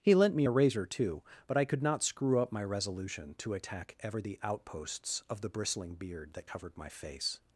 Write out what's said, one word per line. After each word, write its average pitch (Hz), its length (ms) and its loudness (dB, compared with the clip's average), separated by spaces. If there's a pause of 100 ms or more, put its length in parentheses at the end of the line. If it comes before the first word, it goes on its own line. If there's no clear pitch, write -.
He 202 120 8
lent 196 180 8
me 147 140 4
a 127 40 6
razor 123 360 6
too, 90 380 -2 (220)
but - 120 -2
I 143 80 4
could 135 180 -2
not 151 200 0
screw 131 360 2
up 120 140 0
my 107 100 -4
resolution 95 760 -6
to 110 140 -4
attack 92 460 -8
ever 110 220 -6
the 98 220 -8
outposts - 840 -8
of 104 120 -6
the 107 80 -6
bristling 95 460 -6
beard 82 400 -10
that - 120 -12
covered - 320 -12
my 78 100 -12
face. - 520 -10 (160)